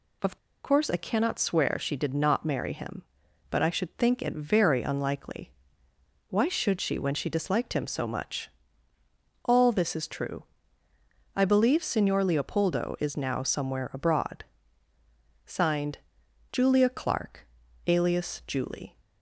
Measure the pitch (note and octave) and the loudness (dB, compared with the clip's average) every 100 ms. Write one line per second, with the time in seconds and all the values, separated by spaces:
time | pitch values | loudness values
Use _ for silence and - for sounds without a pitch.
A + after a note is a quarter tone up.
0 | _ _ F#3+ - _ _ - C#4+ D4+ - | _ _ -4 -4 _ _ 2 2 4 -2
1 | - A3 A3+ - - E3 C3+ - - C3+ | 0 0 0 -2 0 2 2 0 -4 -2
2 | C3+ C#3+ D3+ C#3+ D#3 C3+ - D3 - - | -2 2 2 2 0 -2 -2 -6 -10 -12
3 | - _ _ _ _ D3+ D#3+ - E3+ - | -16 _ _ _ _ 0 0 0 -6 0
4 | A#3 B3 - - D3+ G#3+ F#3+ B2+ - C#3 | 0 0 -4 -6 0 4 4 2 0 -2
5 | C#3 C#3+ - - - _ _ _ _ _ | -2 -4 -6 -12 -12 _ _ _ _ _
6 | _ _ _ F#3 D4+ - - F#3 - C#3+ | _ _ _ 0 0 0 -2 -2 -2 -2
7 | C#3 D3+ D#3+ D#3+ - G3+ - C#3+ A2+ - | -2 -2 -2 -4 0 -2 0 -4 -4 -4
8 | A#2 A2+ - - - _ _ _ _ _ | -4 -4 -6 -10 -12 _ _ _ _ _
9 | _ _ _ _ - B3 B3 F#3+ E3+ D#3+ | _ _ _ _ 2 4 6 4 0 -4
10 | - - - - - _ _ _ _ _ | -8 -6 -6 -6 -14 _ _ _ _ _
11 | _ _ _ - F#3+ G#3 A#3 D#4 - A3 | _ _ _ -2 2 4 4 2 0 0
12 | G3 G3 F#3+ D#3 - G#3 G3 B2 - - | 2 2 2 0 0 0 0 0 -4 -4
13 | D3 D3 C3 A#2+ B2+ - C3 C3 B2+ C#3+ | -4 -2 -4 -4 -2 -4 -2 -4 -4 -2
14 | E3+ D3+ - - - _ _ _ _ _ | 0 0 -2 -8 -18 _ _ _ _ _
15 | _ _ _ _ - - E3 D3 D3 D3 | _ _ _ _ -12 0 0 2 -2 -6
16 | _ _ _ _ _ - C4 C4 B3+ - | _ _ _ _ _ 0 4 6 4 2
17 | - - - - - - _ - - F3 | -2 -2 -4 -16 -20 -20 _ -6 0 2
18 | F3 F3 F3 - - C#3 - - - _ | 2 0 -2 -12 -6 -4 -4 -8 -12 _
19 | _ _ | _ _